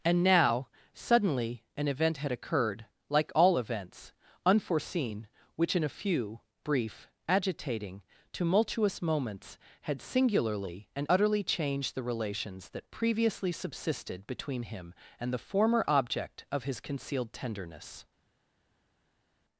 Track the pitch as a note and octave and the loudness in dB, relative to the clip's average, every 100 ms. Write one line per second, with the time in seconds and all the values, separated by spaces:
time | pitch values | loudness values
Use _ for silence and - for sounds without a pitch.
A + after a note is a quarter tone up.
0 | E3+ F3 F#3 F#3 C3 B2 C3+ _ _ - | 2 4 6 6 6 2 -4 _ _ -16
1 | - A#3+ G3+ C3 A#2 A#2+ _ - D3 C3+ | 2 4 4 0 -2 -6 _ -4 -2 2
2 | D#3+ D3+ C#3+ B2 - D3+ A2+ G2+ A2 _ | 0 0 -4 -4 0 0 0 -2 -12 _
3 | _ D3 D#3 - F3+ D#3 A2+ A2 F#2 - | _ 0 2 4 6 4 0 -4 -6 -16
4 | - _ _ _ F3+ G#3 - D#3+ - F3+ | -20 _ _ _ 4 4 4 -2 0 -2
5 | B2 G#2 A2 _ _ - E3+ F3 D3+ - | -2 -6 -12 _ _ -2 0 2 0 -2
6 | G3+ D#3 G#2 A2+ _ _ - C#3+ A2+ - | 0 0 0 -8 _ _ 0 0 0 -6
7 | - _ - F#3+ F#3+ - D3+ A2+ G2 G2 | -20 _ 0 2 2 -4 -4 -4 -6 -10
8 | _ _ _ - E3+ F#3+ A3+ - G3+ - | _ _ _ -2 2 4 2 0 0 0
9 | E3 D#3 A#2+ G2 - - - - - C#3 | -2 0 -2 -6 -12 -20 -20 -10 -6 -6
10 | - B3+ C4 G3+ A2+ G#2 G2 F2+ - C#3 | 0 2 4 2 2 -2 -4 -8 -10 -6
11 | D3 F#3 G#3+ G#3+ F#3+ - D3 C#3 C3 - | 2 4 4 2 -2 -2 0 -2 -2 -4
12 | A#2+ A#2 G#2+ G2+ G#2+ F#2+ - - _ - | -4 -2 -2 -4 -6 -8 -10 -12 _ -2
13 | A#3 A3 A3+ - F#3 E3+ E3 - - - | 0 2 0 0 -4 -2 -6 -4 -4 -4
14 | - F#2 - B2 - B2+ A#2 G2+ F2 - | -6 -10 -6 -8 -4 -4 -4 -8 -10 -16
15 | - - B2 B2 - G3 A3 A#3 - C#3+ | -20 -6 -4 -4 -2 2 4 2 2 2
16 | B2 B2 F2 - - C#3+ C#3 B2 - C#3 | 2 -6 -6 -12 -6 -4 -4 -6 -6 -6
17 | - C3+ A#2+ - B2 G2+ E2+ D#2 - - | -4 -4 -4 -6 -6 -6 -8 -12 -16 -18
18 | - _ _ _ _ _ _ _ _ _ | -20 _ _ _ _ _ _ _ _ _
19 | _ _ _ _ _ | _ _ _ _ _